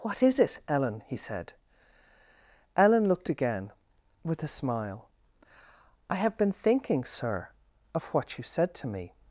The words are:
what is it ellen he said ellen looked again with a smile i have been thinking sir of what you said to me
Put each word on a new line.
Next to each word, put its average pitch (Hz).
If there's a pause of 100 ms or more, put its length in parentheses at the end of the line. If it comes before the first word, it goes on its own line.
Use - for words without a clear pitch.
what 214
is 262
it -
ellen 127
he -
said 98 (1200)
ellen 214
looked 180
again 113 (520)
with 160
a 156
smile 117 (1000)
i -
have 202
been 202
thinking 214
sir 107 (440)
of 165
what -
you 123
said -
to -
me 92 (160)